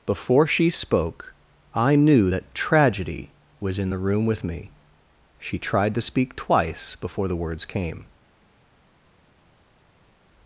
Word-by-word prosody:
Before 125 +9 +3
she 170 +3 +3
spoke, - - -2 0.4
I 125 +6 +4
knew 145 -10 +6
that 95 +1 -3
tragedy 125 - +1 0.3
was 95 -1 -4
in 95 -1 -2
the 95 0 -4
room 100 +3 0
with 110 -1 -1
me. 85 -2 -8 0.7
She - - -6
tried 105 +2 0
to 120 - -1
speak 130 +3 -1
twice - - -1
before 95 -2 -5
the 90 - -3
words 80 -2 -5
came. 85 -6 -7
105 Hz, 125 wpm, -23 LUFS, 95-130 Hz, 0.7 s, knew